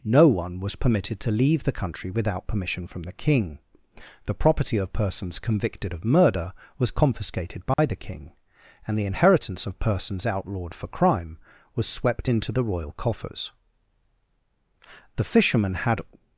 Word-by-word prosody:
No 135 +9 +8
one 90 - 0
was 100 +1 -1
permitted 105 -3 0
to 115 - -1
leave 135 +7 +2
the 140 - +1
country 90 - -7
without 105 -1 -3
permission 90 -4 -3
from 90 - -11
the 90 +2 -11
king. 110 - 0 0.7
The - - -2
property 145 -6 +2
of 95 -2 -3
persons 95 -4 0
convicted 105 -3 -3
of 85 - -10
murder 115 - +4 0.3
was 125 - +2
confiscated 100 - -1
by 135 +4 +3
the 110 - -5
king, - - -14 0.5
and 110 0 -2
the 105 - -1
inheritance 145 - +3
of 95 -1 -9
persons 100 -3 -1
outlawed 95 -2 -4
for - - -10
crime 80 -1 +1 0.4
was - - +2
swept - - +3
into 115 -4 +1
the 130 - +1
royal 85 -9 -5
coffers. - - -5 1.7
The - - 0
fishermen 115 - +4
had - - -1
100 Hz, 155 wpm, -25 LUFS, 90-125 Hz, 1.7 s, No